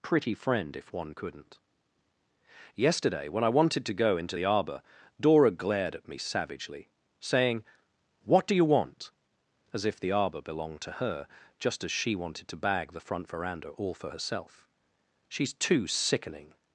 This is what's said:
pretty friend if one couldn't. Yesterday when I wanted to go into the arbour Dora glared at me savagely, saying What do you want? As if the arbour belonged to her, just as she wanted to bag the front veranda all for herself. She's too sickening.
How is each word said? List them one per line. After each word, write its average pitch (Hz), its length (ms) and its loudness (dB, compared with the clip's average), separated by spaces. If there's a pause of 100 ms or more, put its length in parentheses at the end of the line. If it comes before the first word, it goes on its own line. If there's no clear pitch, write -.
pretty 143 320 2
friend 95 420 0
if - 180 -12
one 80 200 -6
couldn't. 76 440 -12 (1160)
Yesterday 104 540 0
when 101 140 0
I 113 60 4
wanted 147 360 2
to 113 80 -4
go 104 240 2
into 82 200 -6
the 82 120 -2
arbour 92 360 0 (380)
Dora 147 320 8
glared 92 440 -2
at - 120 -14
me 69 100 -10
savagely, 71 720 -6 (300)
saying 123 440 2 (640)
What 165 220 6
do 208 80 2
you 175 100 6
want? 127 460 2 (600)
As 104 140 -4
if 104 140 -2
the 92 120 0
arbour 92 300 0
belonged 80 400 -8
to - 100 -10
her, 87 340 -4 (320)
just - 260 -2
as 87 80 -6
she 110 240 -2
wanted 85 320 -8
to - 80 -12
bag 90 360 -2
the 85 80 -12
front 87 280 -6
veranda 85 420 -8
all 95 240 -6
for - 160 -10
herself. - 560 -10 (600)
She's - 260 -4
too - 340 2
sickening. 76 640 -4 (220)